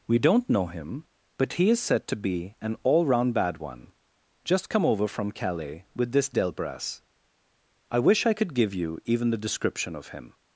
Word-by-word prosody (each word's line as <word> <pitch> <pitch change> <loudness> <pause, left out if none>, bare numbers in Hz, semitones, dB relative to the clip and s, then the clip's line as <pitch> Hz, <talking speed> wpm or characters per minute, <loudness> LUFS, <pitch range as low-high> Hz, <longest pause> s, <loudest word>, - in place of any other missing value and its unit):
We 115 +1 +4
don't 215 - +4
know 95 -3 +2
him, 85 - -9 0.3
but 135 - 0
he 180 +4 +3
is 235 0 +5
said - - 0
to - - -2
be 95 -1 -4
an 110 0 -3
all 170 +1 +5
round 125 -3 +2
bad 90 -6 0
one, 65 -6 -12 0.5
just 185 +1 0
come 215 -6 +2
over 105 -5 +2
from 105 0 -4
Calais 85 -3 -6
with 120 -1 -1
this 140 +1 +3
Delbras. 90 - -3 0.9
I 120 - +2
wish 210 - +5
I 230 - +5
could 215 -6 -2
give 115 -6 +2
you 80 -3 -4
even 120 0 +1
the 115 - 0
description 110 0 -2
of - - -12
him.' - - -14
115 Hz, 195 wpm, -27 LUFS, 90-145 Hz, 0.9 s, is